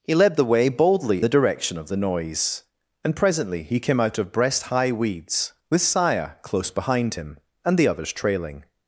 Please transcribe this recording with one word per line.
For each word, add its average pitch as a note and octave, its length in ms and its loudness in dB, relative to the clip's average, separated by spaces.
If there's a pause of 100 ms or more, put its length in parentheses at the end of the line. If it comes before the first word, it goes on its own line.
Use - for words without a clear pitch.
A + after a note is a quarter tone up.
He D#3+ 120 0
led F3+ 200 6
the C#3+ 100 4
way A#2 240 4
boldly C3+ 540 2
the A#2 80 2
direction A#2 480 2
of D#2 120 -10
the F#2+ 80 -2
noise. F2 680 -4 (400)
And D#3+ 100 -2
presently B2+ 480 0
he A#2 160 -2
came C3 220 2
out A2 180 0
of F#2 140 -4
breast B2 320 0
high B2+ 260 0
weeds G#2+ 640 -4 (180)
with F3 100 2
Saya C#3+ 500 0 (120)
close - 280 -4
behind A#2+ 440 -2
him D2+ 260 -12 (260)
and F3 140 2
the D3+ 100 4
others E2+ 240 -4
trailing. E2+ 520 -4 (240)